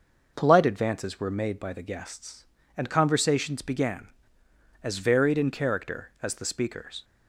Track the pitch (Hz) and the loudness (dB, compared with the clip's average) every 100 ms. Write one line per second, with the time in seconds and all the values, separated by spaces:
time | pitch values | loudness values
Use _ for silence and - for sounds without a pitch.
0 | _ _ _ - 143 175 151 101 110 107 | _ _ _ -2 8 8 8 0 -2 -2
1 | 95 - 98 101 107 98 98 92 85 92 | -8 -6 -4 -2 -4 -4 -8 -10 -10 -10
2 | 85 - - - _ _ _ - 127 160 | -10 -16 -18 -20 _ _ _ -8 0 2
3 | 156 147 - 143 - 139 - 135 131 92 | 4 2 2 0 -2 -6 -6 -2 -2 -4
4 | - _ _ _ _ _ _ _ 117 95 | -16 _ _ _ _ _ _ _ -8 -2
5 | 104 123 143 151 143 - 135 101 - - | 2 4 4 2 0 0 -2 -2 -4 -10
6 | - _ 104 - - - 117 - - - | -12 _ -8 -6 -8 -4 -4 -4 -12 -14
7 | _ _ | _ _